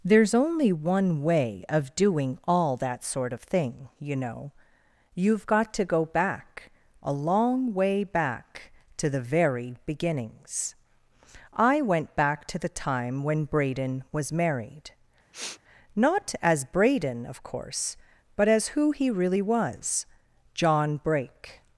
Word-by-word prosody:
There's 215 +2 +7
only 275 - +4
one 180 -1 +1
way 140 - +1
of 155 -4 0
doing 155 -10 +1
all 175 -6 +3
that 125 -2 -4
sort 125 -2 -3
of 120 - -9
thing, 135 -8 -3
you 145 -1 -5
know. 130 +2 -7 0.6
You've 205 +3 +1
got 215 0 +2
to 210 - +1
go 165 -2 +1
back 170 +4 -3 0.3
a 140 - -2
long 225 - +1
way 195 +1 +2
back 165 - -4 0.3
to 155 - 0
the 140 -1 -2
very 125 -3 0
beginnings. 145 -7 -4 0.8
I 255 +7 +5
went 170 - 0
back 150 0 +1
to 185 - -6
the 175 - -4
time 130 -2 -3
when 155 +1 0
Braden 135 -3 -2
was 150 -3 -3
married. 150 -4 -3 1.0
Not 305 - +2
as 165 -5 +3
Braden, 175 - +2
of 130 0 -14
course - - -5 0.4
but 205 +1 +4
as 220 -1 +5
who 300 0 +2
he 280 -3 +1
really 185 -1 +1
was 230 +3 0 0.5
John 150 -3 +3
Brake. 145 -3 -4
160 Hz, 135 wpm, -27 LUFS, 135-200 Hz, 1.0 s, There's